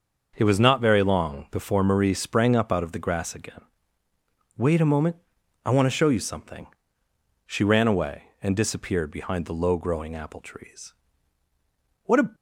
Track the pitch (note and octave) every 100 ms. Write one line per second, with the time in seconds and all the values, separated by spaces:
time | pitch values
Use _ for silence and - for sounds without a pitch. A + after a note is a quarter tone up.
0 | _ _ _ - G#2+ G2+ B2 C3 A#2 G#2
1 | G2 F#2+ D#2+ C#2+ - - - G2+ F#2+ G2
2 | G2 F#2 - A#2 A#2+ A#2+ G#2+ F2+ E2+ E2
3 | F2+ E2+ - - - - _ _ _ _
4 | _ _ _ _ _ - B2 E3 D#3 C#3+
5 | E3 E3+ _ _ _ _ - C3+ C3 -
6 | D#3 A2 - E2 - - - _ _ _
7 | _ _ _ _ _ - G2+ A2 A#2 F#2+
8 | D2 C#2+ - _ G2 F#2+ G#2+ - - F#2
9 | D2+ D2+ - F2+ E2 E2 F2+ F2+ F2 E2
10 | D#2 D#2+ D2+ - - - - - - _
11 | _ _ _ _ _ _ _ _ _ _
12 | - B3 B3+ _